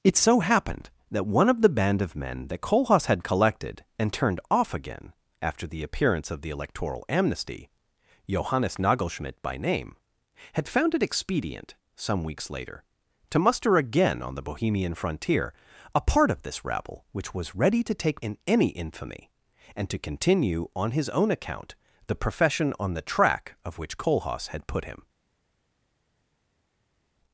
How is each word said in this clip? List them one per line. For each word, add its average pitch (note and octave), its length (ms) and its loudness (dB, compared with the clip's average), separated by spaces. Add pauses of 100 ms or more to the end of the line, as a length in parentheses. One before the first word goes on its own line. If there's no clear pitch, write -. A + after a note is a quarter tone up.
It F#3+ 140 6
so A#3 220 6
happened G3 500 0 (220)
that G2+ 160 0
one A#2+ 200 6
of A#3+ 140 4
the A3 80 8
band G2+ 320 4
of F#2 140 -2
men C2 320 -6
that - 140 -6
Kohlhaas A3+ 440 4
had F#2+ 180 2
collected - 600 0 (160)
and G#2+ 120 0
turned G2 280 0 (100)
off A3+ 240 2
again C2 400 -10 (300)
after D#2+ 240 -4
the D#2 160 -6
appearance F2+ 480 0
of D2+ 100 -6
the D#2 80 -8
electoral C#2+ 580 -6
amnesty, - 640 -2 (580)
Johannes A#2+ 500 0
Nagelschmidt F#2+ 680 0
by C2 140 -4
name, D3+ 380 -4 (580)
had D3+ 140 -2
found D#4 280 2
it C4 80 2
expedient, G#2 720 -4 (200)
some F#2+ 280 -2
weeks D#2 260 -8
later, C2 340 -10 (460)
to - 80 2
muster G3+ 400 4
again B2+ 460 2
on C2 100 -8
the C2+ 80 -6
Bohemian F#2+ 540 0
frontier D#2+ 580 -2 (400)
a D3 80 2
part D4 300 4
of - 100 -4
this - 240 -10
rabble - 460 -6
which - 240 -8
was F2+ 200 -6
ready G3+ 280 2
to A3 100 -4
take - 300 -4
in G#2+ 160 -6 (100)
any G3 220 4
infamy, D#2 600 -8 (460)
and G2+ 140 -4
to F#2 100 -2
continue E2+ 760 2
on G2+ 180 -2
his C#3 180 -2
own G3+ 220 0
account - 440 -6 (320)
the G#2 80 -2
profession D3 640 0
on F#2+ 140 -2
the D#2+ 80 -4
track - 540 0 (100)
of - 120 -8
which D#2 200 -8
Kohlhaas E2+ 500 -2
had - 200 -10
put - 180 -4
him. - 180 -14 (2250)